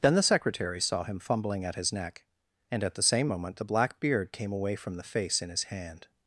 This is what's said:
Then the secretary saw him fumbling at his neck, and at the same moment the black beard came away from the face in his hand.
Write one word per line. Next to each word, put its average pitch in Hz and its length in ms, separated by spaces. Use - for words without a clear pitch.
Then 143 140
the 196 80
secretary 90 580
saw - 220
him 98 160
fumbling 104 460
at 87 100
his 90 160
neck, 90 340
and 110 140
at 95 120
the - 60
same 123 260
moment 92 320
the - 80
black 107 360
beard 127 320
came 101 200
away 98 220
from 95 220
the 87 80
face - 380
in 87 80
his 87 140
hand. 87 440